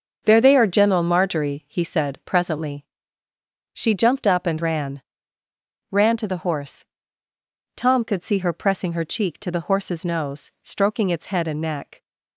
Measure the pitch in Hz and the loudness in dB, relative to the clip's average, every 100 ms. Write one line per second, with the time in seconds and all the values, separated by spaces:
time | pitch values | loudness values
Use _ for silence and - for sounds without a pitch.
0 | _ _ - 226 254 277 214 202 202 185 | _ _ 4 6 6 6 4 4 4 2
1 | 170 175 185 160 147 143 _ - 170 170 | 2 0 0 -2 -2 -6 _ -4 -2 -2
2 | 143 139 - 180 175 156 156 143 _ _ | -4 -8 -2 -2 0 -4 -4 -8 _ _
3 | _ _ _ _ _ _ _ - - 208 | _ _ _ _ _ _ _ -4 0 2
4 | 226 269 208 180 175 156 165 160 139 139 | 2 2 2 2 0 -2 -2 -2 -4 -8
5 | _ _ _ _ _ _ _ _ _ 196 | _ _ _ _ _ _ _ _ _ 2
6 | 220 226 190 180 180 151 143 - _ _ | 2 0 -4 -4 -2 -4 -6 -12 _ _
7 | _ _ _ _ _ _ _ - 247 262 | _ _ _ _ _ _ _ -2 0 0
8 | 220 190 - 196 175 165 202 190 175 170 | 0 -4 0 0 0 -2 -2 0 -2 -4
9 | 165 - 196 - - 170 - 196 - 170 | -4 -2 -4 -4 -6 -4 -2 -2 -2 -4
10 | 175 170 143 139 - _ - - 202 - | -2 -2 -4 -8 -12 _ -14 -2 -2 0
11 | 190 170 - 185 160 151 160 147 - - | -2 -2 -2 -2 -2 -2 -4 -6 -10 -20
12 | _ _ _ | _ _ _